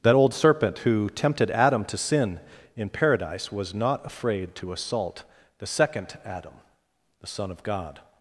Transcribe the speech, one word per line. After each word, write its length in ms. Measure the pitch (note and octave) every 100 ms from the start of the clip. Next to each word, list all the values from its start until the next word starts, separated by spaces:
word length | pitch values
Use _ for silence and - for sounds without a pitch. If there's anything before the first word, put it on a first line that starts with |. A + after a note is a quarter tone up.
That 120 | A#2
old 200 | C3 C3+
serpent 460 | - D#3 D3+ G#2+ -
who 320 | A#2+ A2 G2+
tempted 400 | - D3 D3+ A2+
Adam 340 | A2+ C3 B2
to 120 | G2 -
sin 420 | - D3+ A2 F2 - - -
in 160 | - G#2
Paradise, 600 | - D#3 A#2 E2 F2+ -
was 220 | G2+ F#2
not 320 | G2+ A#2+ C#3+
afraid 500 | - - B2 G2+ F2+
to 160 | - F#2
assault 520 | F2+ - A#2+ F2 - - _ _ _
the 80 |
second 500 | G2 - D3+ A2 F#2 -
Adam, 300 | - F2+ D#2+ B1+ _ _ _ _ _ _
the 60 | G2+
Son 220 | - G2
of 140 | F2
God. 380 | - G2+ D#2+ C#2 _ _